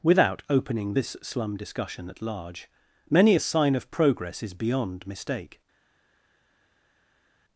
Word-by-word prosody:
Without 180 +3 +5
opening 125 -7 0
this 135 0 -1
slum 110 -4 -5
discussion 90 -3 -8
at 90 - -14
large, 95 -6 -8 0.4
many 195 +6 +8
a 165 - +5
sign 145 -4 +3
of 130 - -5
progress 120 - +1
is 100 -4 -7
beyond 95 -3 -3
mistake. 100 -1 -7
115 Hz, 120 wpm, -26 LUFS, 95-140 Hz, 0.4 s, many